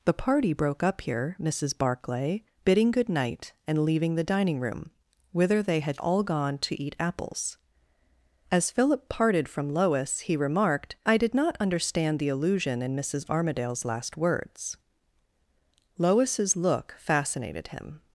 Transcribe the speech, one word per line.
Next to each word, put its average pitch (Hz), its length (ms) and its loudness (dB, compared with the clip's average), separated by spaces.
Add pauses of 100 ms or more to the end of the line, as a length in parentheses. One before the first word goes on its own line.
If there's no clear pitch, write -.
The 170 100 4
party 262 400 2
broke 143 280 0
up 190 200 0
here, 131 380 -4
Missus 151 340 -2
Barclay 131 720 -2 (200)
bidding 214 280 6
good 240 180 0
night 135 440 -2 (120)
and 156 180 2
leaving 160 300 2
the 165 100 0
dining 190 360 0
room, 117 320 -6 (400)
whither 185 320 2
they 170 160 2
had 147 200 -2
all 185 240 0
gone 143 360 0
to - 220 -6
eat 143 200 -6
apples. - 560 -6 (960)
As 180 180 2
Philip 262 380 2
parted 190 400 2
from 143 240 -4
Lois 147 480 2
he 165 160 0
remarked, 147 600 0 (100)
"I 220 100 4
did 226 180 2
not 294 240 0
understand 165 640 0
the 147 80 0
allusion 139 540 0
in 127 120 -2
Missus 139 360 -4
Armadale's 127 560 -2
last 117 320 -6
words." - 580 -4 (1200)
Lois's 202 580 2
look 170 440 0
fascinated 131 680 -2
him. - 340 -14 (160)